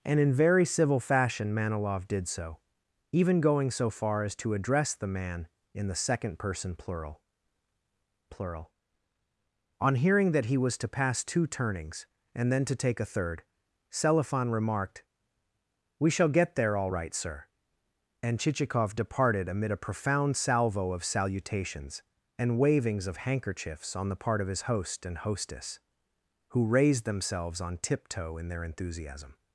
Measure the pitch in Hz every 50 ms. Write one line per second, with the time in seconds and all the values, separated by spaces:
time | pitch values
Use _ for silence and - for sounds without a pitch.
0 | _ - 143 151 147 143 127 131 156 170 180 185 175 - - - 160 143 143 127
1 | - - 139 131 127 120 - - 113 104 104 110 110 107 107 104 104 101 98 95
2 | 90 - 104 98 90 - - - 85 80 80 - _ _ _ _ _ _ _ _
3 | _ _ - 170 180 180 185 170 151 156 147 143 135 127 - - 127 113 - -
4 | 113 107 104 104 104 101 - - - 113 107 101 95 120 131 147 147 - - _
5 | 110 98 95 95 92 90 87 85 82 - _ _ _ _ _ 101 104 98 90 -
6 | - - 123 - - 110 82 - - 101 90 - - 92 87 - - - 90 82
7 | 80 73 76 _ _ _ _ _ _ _ _ _ _ _ _ _ _ _ _ _
8 | _ _ _ _ _ _ - - 101 87 85 80 78 _ _ _ _ _ _ _
9 | _ _ _ _ _ _ _ _ _ _ _ _ _ _ _ _ 143 135 135 120
10 | 139 190 196 202 196 185 151 147 117 110 139 131 123 127 113 - - 110 - 139
11 | 135 131 117 - - - - 175 170 - - - 127 110 98 87 78 80 87 -
12 | - _ _ _ _ _ _ 120 120 123 127 135 139 123 135 - - 127 117 -
13 | 107 - - 107 90 85 82 82 _ _ _ _ _ _ _ _ _ _ - -
14 | - 156 160 160 135 - 143 131 123 120 113 110 110 110 110 101 95 - _ -
15 | _ _ _ _ _ _ _ _ _ _ _ _ _ _ _ _ _ _ _ _
16 | 143 165 147 - 175 156 131 170 175 170 _ - 117 107 104 101 95 95 92 87
17 | 82 80 - - - 85 76 69 - _ _ _ _ _ _ _ _ _ _ _
18 | _ _ _ _ - 117 117 110 - 160 139 - 151 - - 120 110 98 104 -
19 | 95 - - - 135 123 107 98 92 87 90 104 107 104 104 - - - 95 -
20 | - 139 139 143 143 143 131 - - - 123 120 120 113 98 101 92 92 90 87
21 | - - - 107 98 98 95 95 - - - 98 95 - - 73 71 71 - -
22 | _ _ _ _ _ _ _ - 120 120 117 117 139 147 151 143 120 113 104 101
23 | 90 98 85 - - 127 135 127 - 101 92 - - 82 78 - - - - 92
24 | 98 98 95 - - 120 110 104 98 95 95 - - - 120 104 87 - - -
25 | - 90 87 80 - 107 104 92 - - - - - - - - _ _ _ _
26 | _ _ _ _ _ _ _ _ _ _ - 123 117 107 117 131 139 147 143 123
27 | - 110 104 98 - - 101 90 85 85 82 - 92 87 90 85 - - - -
28 | _ _ - - 85 80 80 82 85 87 87 85 85 85 80 - 92 87 82 85
29 | 78 71 69 71 73 65 67 _ _ _